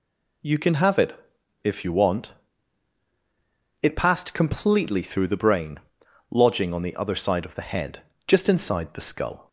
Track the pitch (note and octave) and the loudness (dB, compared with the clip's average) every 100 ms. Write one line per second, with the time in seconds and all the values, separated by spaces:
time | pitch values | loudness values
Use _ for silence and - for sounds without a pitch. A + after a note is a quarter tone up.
0 | _ _ _ _ D3 D3 F3+ D3+ F#3+ F#3+ | _ _ _ _ -4 0 2 4 2 4
1 | G2 - _ _ _ _ G#2+ - F2+ E2+ | 0 -2 _ _ _ _ -4 -2 -2 2
2 | G2 F#2+ - - _ _ _ _ _ _ | 2 2 -6 -20 _ _ _ _ _ _
3 | _ _ _ _ _ _ _ _ D3+ D#3 | _ _ _ _ _ _ _ _ -2 2
4 | F3 F3 - - D#3+ - G#3 G#3 E3 G2 | 0 2 -2 -2 -2 0 0 0 0 -4
5 | E2+ - F#2 F#2+ G#2+ F#2+ D#2 D2 _ _ | -2 -2 -2 2 2 2 -2 -14 _ _
6 | _ _ _ A#2+ A#2+ G#2+ F2+ E2+ F2 - | _ _ _ 4 4 4 -4 -2 -6 -6
7 | G2+ F#2 - F2+ E2 - - F#2 C#2 - | -4 -2 -2 -2 -4 -12 -8 -6 -6 -12
8 | _ _ - F3+ - F3+ - F2+ D#2+ - | _ _ 2 2 4 2 0 -2 -6 -2
9 | - - A#1+ - _ | -2 -2 -6 -8 _